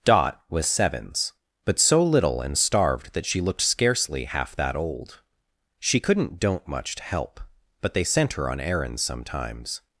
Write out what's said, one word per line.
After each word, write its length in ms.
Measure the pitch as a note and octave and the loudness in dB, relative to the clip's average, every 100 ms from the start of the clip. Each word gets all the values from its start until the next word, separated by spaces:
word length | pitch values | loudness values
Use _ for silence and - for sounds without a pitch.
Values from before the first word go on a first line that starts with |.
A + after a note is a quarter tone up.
Dot 380 | - G#2+ C2 - _ | 8 6 6 -2 _
was 180 | E2 D#2 | -2 0
sevens, 640 | - G2 A#1 G1+ - - _ _ _ | 2 0 0 -8 -6 -6 _ _ _
but 140 | - - | -2 2
so 240 | - D#3+ | 6 6
little 380 | E3+ D3+ D#2+ B1 | 6 4 4 0
and 160 | C2 C#2 | -2 0
starved 560 | - G#2+ E2+ C2 - | 2 4 2 0 -4
that 120 | F2 | -6
she 160 | - F#2 | -4 -2
looked 200 | F2+ - | -2 0
scarcely 640 | - - A#2+ B2 - C#2 | -2 2 2 2 -2 -4
half 300 | B1+ C#2+ C2 | -4 -4 -4
that 200 | - C2+ | -4 -2
old. 460 | C#2 E2 B1+ A#1+ - _ _ _ _ _ _ | -2 -4 -6 -12 -20 _ _ _ _ _ _
She 200 | - B2+ | 0 0
couldn't 400 | - G3+ C#3+ F2+ | 2 2 0 0
don't 280 | G#2 F#2 - | 0 0 -4
much 280 | C2+ - | -6 -6
to 80 | - | -10
help, 360 | - F2 B1 - - _ _ _ | -4 -4 -4 -10 -18 _ _ _
but 120 | - | -4
they 100 | - | -2
sent 300 | E2+ - D3+ | 0 2 0
her 160 | - C2 | -2 -4
on 100 | C2+ | -4
errands 420 | D2 F2+ C2 A1+ | -2 -2 -2 -4
sometimes. 800 | - B1 - C#2+ A#1 A1+ A#1+ - _ _ | -6 -6 -8 -8 -8 -10 -10 -12 _ _